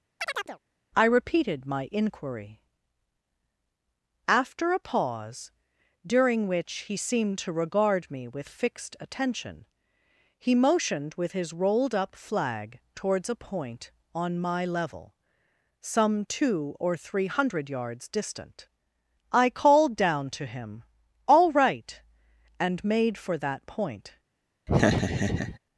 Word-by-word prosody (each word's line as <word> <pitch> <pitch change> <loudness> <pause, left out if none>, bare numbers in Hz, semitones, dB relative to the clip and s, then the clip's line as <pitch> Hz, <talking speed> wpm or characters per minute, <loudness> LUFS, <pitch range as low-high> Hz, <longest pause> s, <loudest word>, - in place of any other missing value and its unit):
I - - +7
repeated 240 - +2
my 135 -1 -5
inquiry. 135 - -5 1.7
After 335 +7 +3
a 370 - +1
pause, 120 - -4 0.5
during 235 0 +3
which 175 -3 -3
he 205 -2 -5
seemed 210 -2 -1
to 185 - -5
regard 180 +2 +1
me 130 -3 -9
with 140 +4 -10
fixed 240 - -5
attention, 260 -4 -5 0.7
he 250 - +1
motioned 250 - +2
with 175 -1 -3
his 180 -3 -4
rolled 210 +8 +1
up 190 -1 -2
flag 125 - -5
towards 190 -2 -1
a 240 - -2
point 130 - -9 0.2
on 175 +1 -3
my 175 0 -2
level, 170 -2 -6 0.7
some 215 -2 +1
two 190 - -1
or 175 0 0
three 190 +4 -3
hundred 185 - -1
yards 120 -1 -7
distant. 210 -2 -7 0.6
I 250 +1 +6
called 290 +1 +6
down 160 -9 +1
to 150 - -7
him, 115 -3 -12 0.4
"All 340 +3 +9
right!" 255 - +2 0.6
and 180 +2 -1
made 225 0 +2
for 180 -5 -4
that 140 -2 -5
point. 165 - -7
185 Hz, 115 wpm, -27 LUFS, 145-225 Hz, 1.7 s, All